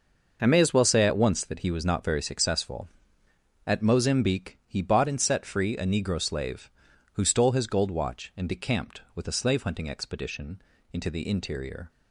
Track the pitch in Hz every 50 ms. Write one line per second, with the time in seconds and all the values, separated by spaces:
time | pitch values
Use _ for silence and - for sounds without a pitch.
0 | _ _ _ _ _ _ _ _ 117 117 151 175 170 - - 131 120 - - 113
1 | 104 101 71 95 117 110 85 - - _ - 85 - 90 85 82 78 90 85 -
2 | - 85 78 73 - - - - - - 82 - - - - - - - _ _
3 | _ _ _ _ _ _ _ _ _ _ _ _ _ - 104 101 107 107 123 127
4 | 117 135 135 135 113 95 92 95 - - - _ _ _ - 98 87 95 107 113
5 | 139 147 139 131 - - 139 - - - - 101 95 104 123 - 92 92 98 107
6 | 95 95 87 78 - - 82 76 67 64 65 - - _ _ _ _ _ _ _
7 | _ _ _ - 101 - - 120 120 127 123 131 117 - - 98 101 98 87 80
8 | 73 65 62 - - - _ - 92 85 92 - - - 123 92 - - - -
9 | - _ _ 87 - - - - - 123 135 143 - 101 80 - 82 73 65 -
10 | - _ - 76 69 67 - - 73 71 95 - _ _ _ _ _ _ - 90
11 | - 85 76 82 - - 104 92 - - 73 67 67 67 - - - - _ _
12 | _ _